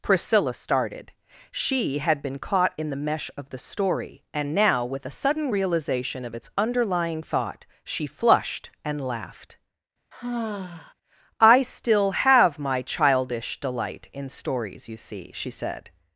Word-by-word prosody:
Priscilla - - +4
started. - - -1 0.4
She 240 - +1
had 155 -1 +1
been 140 -1 -6
caught 185 +2 +1
in 155 0 -4
the 140 0 -5
mesh 150 +1 -3
of 140 -1 -11
the 130 - -9
story, 190 +8 -3
and 150 -1 -3
now 200 -12 +4
with 135 +2 -6
a 130 - -7
sudden 285 - 0
realization 165 - -1
of 115 - -9
its 115 - -8
underlying 190 -8 0
thought - - -4 0.2
she - - -3
flushed - - +2
and 150 -1 -3
laughed. 120 -6 -8 1.8
"I 230 +4 +9
still 210 -5 +3
have 240 - +6
my 135 -3 -2
childish 130 -5 +1
delight 125 -3 -5
in 140 -1 -8
stories, 120 -6 -3
you 110 -1 -10
see," - - -4
she - - -5
said. - - -3
150 Hz, 140 wpm, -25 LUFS, 130-200 Hz, 1.8 s, I